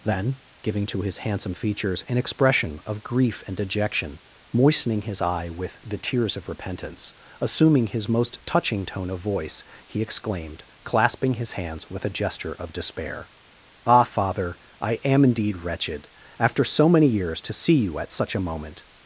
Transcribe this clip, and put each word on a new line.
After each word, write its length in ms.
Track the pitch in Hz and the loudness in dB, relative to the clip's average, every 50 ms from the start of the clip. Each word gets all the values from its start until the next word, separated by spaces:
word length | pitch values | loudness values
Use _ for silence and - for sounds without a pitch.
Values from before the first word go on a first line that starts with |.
| - | 0
Then, 340 | 107 98 92 95 123 135 - - - - - - | 0 -2 0 0 -2 -4 -4 -10 -20 -20 -6 -6
giving 220 | 110 101 104 101 | -4 -2 -2 -2
to 140 | - - 98 | -2 -2 -2
his 160 | 92 101 - | -2 -2 -4
handsome 360 | - - 117 104 95 - 95 90 | -2 -2 -2 -2 -2 -2 -4 -4
features 500 | - - 107 101 - - 98 90 85 - | -4 -4 -4 -2 -2 -2 -2 -2 -4 -4
an 100 | - 120 | -2 -2
expression 640 | 123 123 - - - 135 131 127 - - 85 73 73 - | 0 0 -2 0 2 2 4 4 2 -2 -2 -6 -8 -8
of 180 | - 107 107 - | -8 -8 -8 -6
grief 400 | - 120 127 131 117 98 - - | -2 0 2 2 2 0 -4 -8
and 100 | - 95 | -8 -4
dejection, 640 | - 104 92 - 104 104 107 - - 95 76 71 - - - - - - - - | -4 -4 -2 0 -2 -2 0 -2 -4 -6 -6 -12 -14 -18 -20 -20 -20 -12 -2 2
moistening 500 | 120 131 151 151 - - 120 110 107 101 | 6 6 6 6 4 0 0 0 -2 -2
his 180 | - 101 - | -2 -2 0
eye 280 | 92 87 87 85 85 85 | 0 0 -2 -2 -4 -6
with 300 | 80 87 92 87 - - - | -6 -6 -8 -8 -8 -12 -8
the 120 | 107 104 | -8 -8
tears 380 | 95 - - - 123 117 98 - | -6 -4 -2 0 0 0 0 -2
of 140 | 101 - - | -4 -6 -8
repentance, 640 | - - - - 90 - - - - - - - - - - - - - | -10 -8 -8 -8 -8 -8 -8 -10 -6 -6 -6 -6 -6 -12 -20 -20 -8 -2
assuming 480 | 131 120 - - 160 160 151 135 117 | 4 4 6 8 8 6 6 4 2
his 220 | 101 - 117 101 110 | 0 -2 -4 -2 0
most 300 | 113 117 120 - - - - | 2 2 0 0 -4 -10 -8
touching 400 | - - 170 - - - 98 95 | 0 0 0 0 0 -4 -4 -4
tone 240 | - - 98 92 90 | -6 -6 -6 -6 -6
of 100 | 92 87 | -6 -6
voice, 440 | 90 104 98 90 78 76 - - - - - - - | -4 -2 -2 -2 -2 -2 -4 -4 -6 -10 -20 -20 -20
he 160 | - - 104 | -6 -4 -4
exclaimed, 640 | 110 - - - - 113 98 87 80 78 78 - - - - - - | -2 -2 -2 -4 -2 -4 -4 -4 -6 -10 -12 -16 -18 -20 -20 -18 -8
clasping 520 | - - 110 113 120 - - - 131 127 | 0 2 4 4 4 2 0 0 -2 0
his 180 | 107 120 - - | 0 -2 -2 -2
hands 360 | - 90 82 80 80 - - | -2 -6 -6 -6 -8 -10 -10
with 160 | 95 95 - | -8 -6 -6
a 100 | 104 - | -4 -2
gesture 380 | - 101 92 - - - 82 78 | -2 -2 -2 -2 -4 -6 -8 -8
of 200 | - - 80 - | -8 -10 -8 -4
despair: 560 | 87 85 - - - 80 71 76 76 76 - - - - - - - - - - - - | -4 -4 -2 -4 -6 -8 -8 -8 -10 -12 -16 -20 -20 -20 -20 -20 -20 -20 -20 -20 -6 2
"Ah, 180 | 117 120 123 120 | 6 6 6 6
father, 540 | - - 113 98 95 92 101 92 87 85 - - - - - | 4 0 -2 -2 0 -2 -2 -4 -4 -6 -10 -18 -20 -10 -6
I 120 | - 107 117 - - | -4 -4 -4 -2 0
am 200 | 139 135 139 139 | 2 4 6 6
indeed 340 | 127 117 113 104 104 98 | 6 4 2 0 -2 -2
wretched! 500 | 87 85 85 82 - - - 78 73 - - - - - - - - | -4 -6 -6 -4 -4 -4 -6 -6 -10 -12 -16 -20 -20 -20 -20 -2 0
After 240 | 117 117 - - 135 | 0 2 4 2 2
so 260 | - - - 151 165 | 4 6 6 6 6
many 160 | 175 160 156 | 6 6 6
years, 340 | 139 113 104 92 82 82 - | 6 4 2 -2 -2 -4 -6
to 120 | - - - | -6 -4 -4
see 220 | - - - 170 | 0 4 4 4
you 240 | 143 110 90 76 76 | 4 2 0 -2 -6
at 100 | 85 - | -6 -4
such 240 | - - 120 - - | -2 -2 -2 -2 -2
a 80 | 104 | -2
moment! 440 | 95 85 80 78 78 76 76 - - - - - - | -2 -2 -4 -6 -8 -10 -14 -16 -20 -20 -20 -20 -20